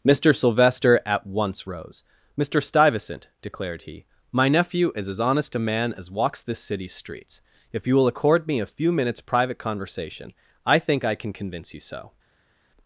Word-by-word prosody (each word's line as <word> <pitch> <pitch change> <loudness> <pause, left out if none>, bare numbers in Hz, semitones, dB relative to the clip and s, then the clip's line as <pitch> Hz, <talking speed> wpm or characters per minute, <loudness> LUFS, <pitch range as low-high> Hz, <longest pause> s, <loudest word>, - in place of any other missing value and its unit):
Mister 145 +2 +6
Sylvester 125 0 +5
at 105 -1 -1
once 100 -1 -4
rose. 90 -4 -12 0.3
"Mister 145 +1 +1
Stuyvesant," 150 -5 +2
declared - - -8
he, - - -17 0.3
"my 130 +1 +3
nephew 175 +3 +2
is 100 -2 -6
as 95 - -7
honest 135 +2 0
a 115 - -2
man 115 +1 -1
as 90 -3 -15
walks 100 +4 -2
this 115 -1 -7
city's 95 -2 -7
streets. - - -12 0.3
If - - -6
you 130 +2 +3
will 135 -1 +5
accord 155 +6 +2
me 140 -7 -1
a 100 - -9
few 165 +4 +1
minutes 125 -7 -1
private 125 0 -1
conversation, 100 -4 -8 0.3
I - - +6
think 150 -5 -1
I 110 -3 0
can 105 -1 -9
convince 95 -4 -10
you - - -15
so." - - -13
120 Hz, 175 wpm, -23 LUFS, 105-145 Hz, 0.3 s, Mister